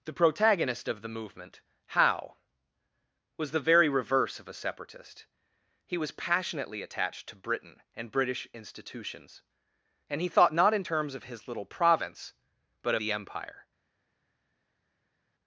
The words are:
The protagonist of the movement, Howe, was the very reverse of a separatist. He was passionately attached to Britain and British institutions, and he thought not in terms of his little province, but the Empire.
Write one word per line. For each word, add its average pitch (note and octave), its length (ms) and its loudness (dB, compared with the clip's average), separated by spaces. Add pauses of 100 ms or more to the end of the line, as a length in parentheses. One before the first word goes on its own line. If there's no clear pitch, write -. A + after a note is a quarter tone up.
The D3+ 80 -10
protagonist E3 720 2
of A2 160 -4
the A2+ 40 -10
movement, G#2+ 540 -10 (260)
Howe, C3+ 480 2 (1000)
was D3 140 -4
the D#3 80 0
very E3 280 6
reverse C3 520 2
of F#2+ 80 -16
a F#2+ 60 -12
separatist. - 720 -8 (580)
He - 100 -6
was D#3 160 -4
passionately D3 680 -4
attached - 480 -6
to G#2 60 -18
Britain G2 460 -6 (140)
and A#2 140 -8
British B2+ 420 -2
institutions, - 920 -14 (680)
and D3 100 -6
he F3 80 -2
thought E3+ 280 4
not F#3 180 6
in G#3 100 -2
terms D3+ 320 -2
of A#2+ 100 -10
his A#2+ 260 -12
little A2 160 -6
province, - 680 2 (500)
but A#2 160 0
the G#2+ 140 -2
Empire. - 540 -8 (1800)